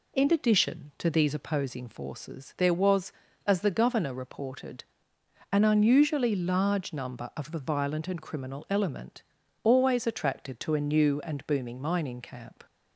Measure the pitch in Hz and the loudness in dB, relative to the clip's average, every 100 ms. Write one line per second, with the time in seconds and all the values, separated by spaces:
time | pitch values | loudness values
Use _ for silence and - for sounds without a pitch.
0 | _ - 277 339 240 208 - - 147 _ | _ 0 2 2 4 2 2 -4 -14 _
1 | 170 156 151 143 - 151 135 127 123 - | 0 2 2 -2 -2 -2 -2 -6 -12 -10
2 | 135 127 - 123 - - 180 175 196 196 | -10 -10 -12 -14 -14 0 2 4 4 2
3 | 185 _ _ _ - 185 208 175 240 226 | 0 _ _ _ 0 2 2 2 2 2
4 | 151 127 131 - 135 139 135 131 - _ | -2 -4 -10 -8 -8 -8 -12 -12 -18 _
5 | _ _ _ _ - 202 214 214 214 262 | _ _ _ _ -2 2 4 6 6 6
6 | 294 294 247 196 175 185 202 202 - 147 | 4 2 0 0 0 2 2 0 -4 -6
7 | 127 123 120 - 143 160 131 147 143 151 | -6 -6 -8 -6 -6 -6 -2 0 0 -2
8 | 160 175 - 143 131 135 - 202 185 123 | -4 -8 -6 -8 -6 -10 -2 -2 0 -4
9 | 127 - _ _ _ _ 214 254 262 247 | -12 -16 _ _ _ _ 4 4 4 2
10 | 233 - 143 - - 120 - 151 147 151 | -2 -2 -2 -2 -10 -8 -2 0 2 4
11 | 151 143 165 143 - 143 123 123 143 175 | 4 2 -4 -8 -2 -2 -2 -6 -4 -2
12 | 147 123 - 120 120 _ - _ _ | -4 -8 -12 -14 -14 _ -20 _ _